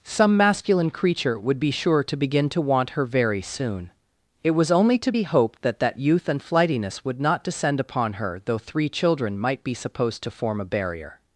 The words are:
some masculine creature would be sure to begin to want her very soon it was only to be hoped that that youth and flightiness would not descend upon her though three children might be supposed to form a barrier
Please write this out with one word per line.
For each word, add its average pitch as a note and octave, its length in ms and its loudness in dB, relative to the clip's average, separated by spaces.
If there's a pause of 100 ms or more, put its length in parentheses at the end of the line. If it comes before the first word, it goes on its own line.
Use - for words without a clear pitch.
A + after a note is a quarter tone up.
some G#3 320 4
masculine G3+ 540 2
creature D3+ 500 0
would B2+ 200 0
be D3 100 0
sure D3+ 340 0
to - 140 -4
begin C#3+ 340 0
to E3+ 120 -2
want C3 280 0
her C#3+ 140 -2
very A#2 380 0
soon F#2+ 480 -6 (520)
it D#3+ 100 2
was D#3+ 200 2
only A3+ 260 4
to B3 140 -2
be A3+ 140 0
hoped C3+ 400 0
that A#2+ 160 -2
that - 200 0
youth D3+ 300 2
and C#3+ 120 -2
flightiness D#3 640 0
would C3 160 -4
not D3+ 240 0
descend D3 360 -2
upon A#2+ 340 -2
her F#2+ 320 -6
though A2+ 140 0
three D3+ 300 -4
children C#3 500 0
might B2+ 240 -2
be C3 100 -4
supposed - 500 -4
to A#2 80 -6
form G#2+ 300 -4
a F#2+ 40 -6
barrier F2 540 -4 (160)